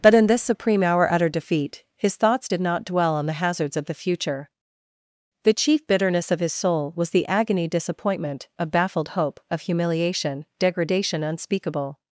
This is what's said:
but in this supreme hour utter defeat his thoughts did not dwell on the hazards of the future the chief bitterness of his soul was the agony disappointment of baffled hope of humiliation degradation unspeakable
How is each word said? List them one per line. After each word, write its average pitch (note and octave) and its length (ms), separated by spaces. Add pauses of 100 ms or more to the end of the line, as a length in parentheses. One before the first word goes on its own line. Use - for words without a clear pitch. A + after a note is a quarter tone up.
but G#3+ 140
in A3 120
this A#3 140
supreme G#3+ 400
hour F3 300
utter E3+ 180
defeat D#3 540 (120)
his - 200
thoughts A#3 340
did F3+ 140
not F3 240
dwell E3+ 300
on D3 100
the D#3 80
hazards E3 420
of D3 120
the E3 60
future D3 560 (920)
the A3 100
chief D4+ 340
bitterness F#3 440
of E3 80
his E3+ 140
soul D#3+ 420
was E3+ 160
the F3+ 160
agony F#3+ 400
disappointment E3 800 (100)
of E3 140
baffled F3 380
hope D#3 320 (100)
of D#3+ 100
humiliation E3+ 840 (120)
degradation F3+ 680
unspeakable D3+ 760 (180)